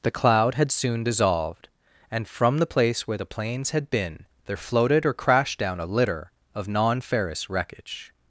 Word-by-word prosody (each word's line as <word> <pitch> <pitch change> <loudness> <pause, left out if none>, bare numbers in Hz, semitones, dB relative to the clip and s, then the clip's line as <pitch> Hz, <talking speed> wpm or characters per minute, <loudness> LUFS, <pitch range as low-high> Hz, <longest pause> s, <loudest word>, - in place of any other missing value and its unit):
The - - -1
cloud 115 +2 +5
had 150 -2 +2
soon 120 -4 0
dissolved, 95 -8 0 0.4
and 115 -2 -4
from 120 +6 +2
the 170 - +3
place 120 -7 +1
where 110 -1 -4
the 95 - -6
planes 120 +6 -4
had 155 -2 -3
been 95 -10 -3 0.2
there - - -5
floated 125 +7 +2
or 150 - +3
crashed 130 +3 +3
down 95 -4 -3
a 80 - -5
litter 95 -4 -1 0.2
of 105 -2 -6
non 110 +4 +1
ferrous 105 -11 -3
wreckage. - - -6
115 Hz, 180 wpm, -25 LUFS, 105-130 Hz, 0.4 s, cloud